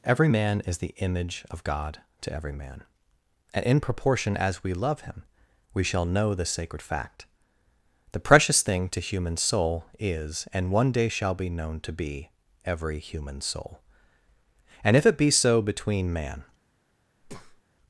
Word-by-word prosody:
Every 155 +6 +4
man 105 -5 +2
is 90 -2 -3
the 90 - -8
image 90 -1 -4
of 80 +1 -13
God 75 +1 -5 0.2
to - - -7
every 75 0 -8
man, 70 -2 -14 0.7
and - - -2
in 130 +5 +5
proportion 125 -5 0
as 95 -1 -2
we 95 - -3
love 150 +12 -2
him, - - -15 0.5
we 95 - 0
shall 90 -1 0
know 100 +4 0
the 90 -2 -4
sacred 85 0 -4
fact. - - -8 0.9
The - - -6
precious - - +8
thing 90 0 -1
to 90 - -4
human 90 -2 -4
soul 85 0 +1
is, 80 -6 -5
and 95 -1 -2
one 120 +6 +3
day 115 -2 +2
shall 95 -4 -1
be 95 0 -5
known 80 -2 -7
to - - -9
be, 75 -4 -8 0.4
every 80 -4 -4
human 70 -3 -11
soul. - - -6 1.0
And - - +6
if 140 - +7
it 225 - +7
be 150 -1 +4
so 120 -5 +7
between 100 -3 -2
man 75 -5 -8
90 Hz, 160 wpm, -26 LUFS, 80-105 Hz, 1.0 s, precious